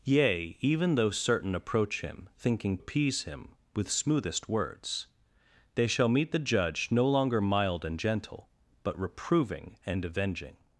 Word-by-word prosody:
Yea 90 Hz, -, +3 dB
even 160 Hz, +5 st, +3 dB
though 110 Hz, -4 st, +3 dB
certain 100 Hz, -2 st, +1 dB
approach 105 Hz, +4 st, -1 dB
Him, 95 Hz, -1 st, -10 dB
thinking 105 Hz, -5 st, -1 dB
appease 140 Hz, +6 st, 0 dB
Him -, -, -13 dB, 0.2 s
with 100 Hz, -3 st, -3 dB
smoothest 150 Hz, -1 st, +1 dB
words, -, -, -3 dB, 0.7 s
they 120 Hz, -, +3 dB
shall 115 Hz, +2 st, +3 dB
meet 150 Hz, +6 st, +2 dB
the 165 Hz, -, +2 dB
Judge 115 Hz, -, +1 dB
no 120 Hz, +3 st, +4 dB
longer 135 Hz, -5 st, +3 dB
mild 100 Hz, -4 st, +1 dB
and 80 Hz, +1 st, -5 dB
gentle, 110 Hz, +2 st, -3 dB, 0.3 s
but -, -, -4 dB
reproving 130 Hz, -, -1 dB
and 90 Hz, 0 st, -2 dB
avenging. 90 Hz, 0 st, -4 dB
110 Hz, 145 wpm, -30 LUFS, 95-135 Hz, 0.7 s, no